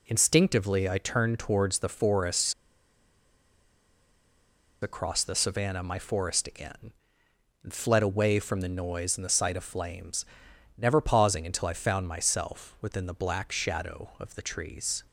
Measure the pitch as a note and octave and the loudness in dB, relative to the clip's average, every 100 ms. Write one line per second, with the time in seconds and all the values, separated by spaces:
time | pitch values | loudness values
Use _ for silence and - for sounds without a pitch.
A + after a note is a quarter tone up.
0 | - A#2 - D#3 F#3 A#2 G2 G2 F#2+ F#2+ | -2 2 6 6 6 4 2 2 2 0
1 | - B2 A2+ A2+ - G2+ G2 - F2 - | 0 2 2 0 0 2 2 0 -4 0
2 | A2 G2+ F2 - - - _ _ _ _ | 2 4 2 0 0 -4 _ _ _ _
3 | _ _ _ _ _ _ _ _ _ _ | _ _ _ _ _ _ _ _ _ _
4 | _ _ _ _ _ _ _ _ G#2 - | _ _ _ _ _ _ _ _ -8 -4
5 | E2 - - F#2 G#2+ G2 G2+ F#2 F2+ F#2+ | -2 -2 -2 0 0 0 -2 -4 -4 -6
6 | - G#2 F2+ - - - D2 - A2+ - | -2 -2 0 -2 -4 -12 -14 -14 -18 -20
7 | _ _ _ _ _ _ - - - A2 | _ _ _ _ _ _ -12 -6 4 4
8 | G#2 F#2+ G#2+ G#2 - G2 F2+ F2+ F2+ F2 | 4 4 4 4 0 -4 -2 -4 -4 -4
9 | F2+ - F#2 - F#2 F2+ - F2+ F2 F2 | -4 -4 0 0 0 -2 -6 -6 -6 -8
10 | F2 - - - - - - - A#2 D3+ | -8 -8 -10 -20 -20 -20 -20 -2 2 2
11 | - A#2 G#2 E2+ E2+ - F2 E2+ - G2 | 4 6 6 2 -4 -4 -4 -2 -2 -2
12 | F2 E2 - F#2+ - - - - - G2+ | -2 -2 0 0 -4 -10 -16 -10 -6 -4
13 | F2+ F#2 F#2 F2 G2 - - E2 E2 - | -6 -4 -2 -2 -4 -2 -2 -2 -6 -10
14 | - - - - - - E2 - - - | -14 -12 -14 -10 -8 -8 -10 -6 -6 -6
15 | - | -6